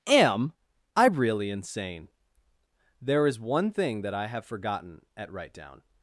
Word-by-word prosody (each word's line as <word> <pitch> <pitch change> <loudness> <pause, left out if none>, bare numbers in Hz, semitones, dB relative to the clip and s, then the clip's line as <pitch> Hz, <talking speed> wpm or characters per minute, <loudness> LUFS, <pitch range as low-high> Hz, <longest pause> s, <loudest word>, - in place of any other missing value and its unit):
Am 165 - +6 0.4
I 230 - +8
really 115 - +3
insane? 95 -3 -8 0.9
There 145 +3 +3
is 135 -5 0
one 150 - 0
thing 175 - -2
that 100 -1 -5
I 100 +1 -3
have 115 0 -8
forgotten 100 -7 -7
at - - -11
write - - -12
down. - - -19
115 Hz, 150 wpm, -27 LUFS, 100-150 Hz, 0.9 s, I